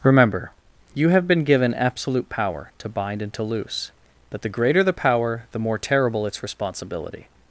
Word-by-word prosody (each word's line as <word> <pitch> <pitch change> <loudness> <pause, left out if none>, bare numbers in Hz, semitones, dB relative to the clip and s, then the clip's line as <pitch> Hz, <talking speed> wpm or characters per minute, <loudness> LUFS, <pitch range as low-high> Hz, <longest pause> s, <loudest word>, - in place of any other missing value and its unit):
Remember, 125 -8 +6 0.5
you 155 +4 +4
have 180 0 +5
been 175 -3 +4
given 130 -5 +4
absolute 125 0 -1
power - - -4
to - - -9
bind 100 +1 -5
and 105 -1 -7
to 110 - -5
loose, 110 -1 -5 0.4
but - - -9
the 110 - -4
greater 120 - +3
the 185 -1 +2
power, 115 -6 +1
the 115 - -6
more 110 0 -1
terrible 120 -5 +1
its 105 0 -6
responsibility. - - -8
120 Hz, 175 wpm, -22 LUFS, 110-135 Hz, 0.5 s, Remember